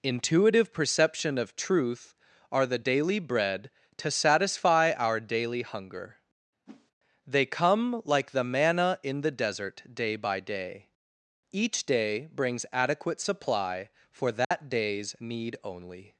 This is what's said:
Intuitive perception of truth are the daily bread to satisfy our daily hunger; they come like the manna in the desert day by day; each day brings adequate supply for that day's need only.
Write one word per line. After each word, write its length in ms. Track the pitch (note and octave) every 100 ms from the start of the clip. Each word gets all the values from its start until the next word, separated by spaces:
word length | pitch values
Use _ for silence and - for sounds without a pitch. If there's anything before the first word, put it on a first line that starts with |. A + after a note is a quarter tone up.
Intuitive 680 | C3+ B2 - E3 A3 A3 A3
perception 640 | - C#3+ - D#3+ - D#3+ C3+
of 180 | A2
truth 600 | - - F#3 B2 B2 - _ _ _ _
are 140 | B2+
the 140 | C3 B2
daily 420 | A#2+ C3+ D#3+ G#3
bread 500 | D#3 A#2+ G2 F#2+ A2+ _ _ -
to 120 | D#3
satisfy 840 | - D#3 D#3 G3 - F#3 E3 D#3+
our 260 | C#3 A#2 A2+
daily 420 | A2 A2+ A#2 A#2+
hunger; 580 | A2+ G#2+ F#2+ F#2 F#2+ _ _ _ _ _ - - _ _ _ _ -
they 180 | C#3
come 560 | C3+ - F3 G#3+ A#3+ A#3+
like 260 | D3 C#3+ C3
the 140 | C3+
manna 540 | B2 B2+ D#3 F3 F3+ F#3
in 200 | C#3 C#3
the 100 | D3+
desert 500 | C3 A2 F#2+ G2 - -
day 220 | A#2+ A2+
by 240 | G#2+ G#2 G2
day; 520 | F#2+ G2 F#2 G2+ _ _ _ _ _ _ _
each 340 | F#3+ A3+ -
day 420 | - B2 G#2+ G#2+ D#3
brings 380 | C#3+ C3 A#2+ -
adequate 480 | B2 B2+ D3+ E3+ D#3+
supply 680 | - G3 - A2 F#2+ F2+ G2+ _ _
for 180 | - B2+
that 380 | A2 B2 F3 C#3+
day's 480 | A#2+ G#2+ G2+ G#2 -
need 380 | A#2 A#2 A2+ -
only. 500 | G#2+ F2+ F2+ F2+ G2+